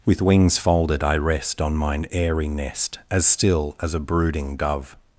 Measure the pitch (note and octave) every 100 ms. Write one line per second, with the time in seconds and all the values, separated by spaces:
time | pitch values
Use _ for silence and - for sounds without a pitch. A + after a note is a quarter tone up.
0 | - F#2+ F#2+ G2 F2+ - F2+ E2+ D#2+ D2
1 | D2 D2+ D#2 D#2 - - D2+ D2+ D2 D2
2 | D#2+ F2 E2+ D#2+ D2+ D2 C#2 - - -
3 | _ F#2+ - - G#2 E2+ D2 - E2 E2
4 | D2 E2+ E2 D2+ C#2+ C#2 D2 C#2+ C2 -
5 | _